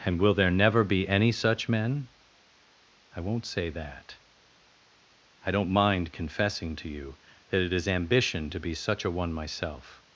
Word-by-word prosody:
"And 90 -3 -1
will 100 +2 +6
there 95 -2 +4
never 110 +5 +5
be 95 -1 +1
any 100 +4 +4
such 115 0 0
men?" 120 +5 -1 1.1
"I - - -9
won't 110 +7 -4
say 85 - -3
that. 80 -4 -12 1.3
I - - 0
don't 100 -1 0
mind 95 -4 +3
confessing 85 0 -3
to 80 - -10
you 70 -2 -11 0.3
that 95 - +2
it 90 0 -1
is 90 +1 -1
ambition 90 -3 +1
to - - -7
be 85 - -5
such 105 +6 -3
a - - 0
one 85 -1 -3
myself. 80 -1 -8
95 Hz, 165 wpm, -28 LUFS, 85-105 Hz, 1.3 s, will